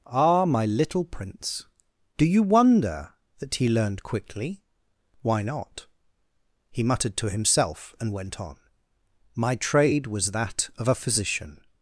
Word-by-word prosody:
Ah, 165 +9 +4
my 135 -10 +1
little 155 - 0
Prince! 100 - -8 0.5
Do 150 - +5
you 205 +7 +4
wonder 215 - +4 0.3
that 140 -2 -5
he 125 -2 +1
learned 105 -4 -1
quickly? 195 +8 -8 0.6
Why 115 -2 0
not?' 105 - -8 0.8
He 120 - -3
muttered 120 -4 0
to 110 -3 -1
himself 105 +1 +1
and 115 -2 -4
went 95 -2 -9
on: - - -12 0.8
'My 125 +2 -1
trade 145 +4 +3
was 100 -3 -1
that 110 -2 -2
of 120 0 -5
a 130 - +5
physician. 100 - -2
115 Hz, 135 wpm, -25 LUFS, 105-150 Hz, 0.8 s, Do